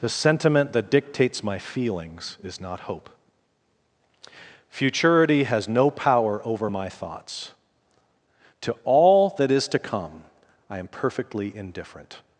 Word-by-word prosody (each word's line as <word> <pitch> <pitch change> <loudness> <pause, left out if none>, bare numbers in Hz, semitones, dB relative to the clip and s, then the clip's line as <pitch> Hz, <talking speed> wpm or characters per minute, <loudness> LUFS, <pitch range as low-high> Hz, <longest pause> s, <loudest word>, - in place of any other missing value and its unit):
The 115 - -3
sentiment 155 +2 +2
that 115 -4 -1
dictates 140 -4 0
my 100 -3 -5
feelings 90 -9 -7
is - - -13
not - - -11
hope. - - -11 1.6
Futurity 150 +2 +3
has 110 -6 -2
no 130 +6 +3
power 110 -6 +1
over 110 -1 -4
my 95 -2 -6
thoughts. - - -12 1.1
To - - -5
all 195 +4 +6
that 135 -1 +2
is 135 -1 +2
to - - 0
come 80 -7 -9 0.5
I 95 -2 -9
am 90 - -12
perfectly 100 +1 -6
indifferent. 95 -4 -15
115 Hz, 125 wpm, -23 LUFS, 100-140 Hz, 1.6 s, all